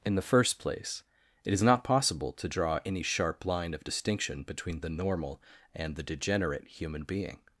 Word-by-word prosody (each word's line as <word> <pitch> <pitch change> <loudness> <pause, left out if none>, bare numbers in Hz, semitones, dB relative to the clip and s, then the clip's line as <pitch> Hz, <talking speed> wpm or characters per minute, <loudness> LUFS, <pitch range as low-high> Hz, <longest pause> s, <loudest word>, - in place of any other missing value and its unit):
In 100 -1 +1
the 95 - +2
first 125 +3 +5
place, - - -5 0.4
it 95 - 0
is 100 - +3
not 125 +2 +7
possible 135 +1 +3
to - - -6
draw 80 -1 +1
any 95 -3 -3
sharp 75 - 0
line 90 -3 -1
of 75 - -8
distinction 80 -10 -1
between 80 +3 -7
the 85 -1 -6
normal 80 -3 -3 0.3
and 80 -2 -5
the - - -7
degenerate 95 +6 -1
human 75 -2 -8
being. 95 +4 -5
90 Hz, 180 wpm, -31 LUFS, 80-100 Hz, 0.4 s, not